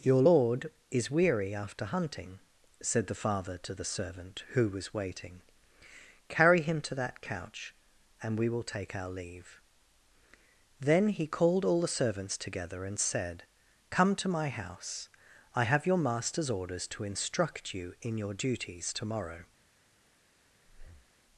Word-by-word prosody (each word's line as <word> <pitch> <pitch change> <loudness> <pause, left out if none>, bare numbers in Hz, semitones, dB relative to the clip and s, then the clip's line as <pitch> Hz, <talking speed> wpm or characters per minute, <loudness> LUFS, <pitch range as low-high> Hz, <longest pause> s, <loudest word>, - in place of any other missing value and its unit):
"Your 130 0 +7
lord 135 -2 +6 0.2
is 125 0 +1
weary 150 - +3
after 100 -1 -6
hunting," 95 - -5 0.4
said - - +2
the - - -4
father 95 -4 -2
to 95 - -8
the 90 - -9
servant 95 +1 -6
who 120 -5 +3
was 95 -2 -7
waiting. 90 -3 -7 0.9
"Carry 170 +2 +8
him 155 -1 -1
to - - -5
that 125 -2 -5
couch; - - -8 0.5
and 110 0 -2
we 115 +1 +2
will 120 0 -2
take 100 -4 -7
our 90 -2 -6
leave.' 90 -1 -12 1.2
Then 165 +10 +5
he 180 -6 -1
called 175 +5 +3
all 170 - +4
the 170 - +1
servants 100 -7 0
together 95 -1 -7
and 105 +2 -3
said, 85 0 0 0.4
"Come 185 +2 +5
to 190 - -1
my 155 -5 0
house. 105 -7 -8 0.5
I 120 -1 +3
have 145 +7 +3
your 185 0 +5
master's 125 +2 0
orders 90 -4 -4
to 105 - -7
instruct 100 -1 -2
you 90 -1 -9
in 115 -3 -4
your 100 -1 -5
duties 95 -6 -3
tomorrow.' 105 -8 -6
110 Hz, 145 wpm, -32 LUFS, 95-150 Hz, 1.2 s, Carry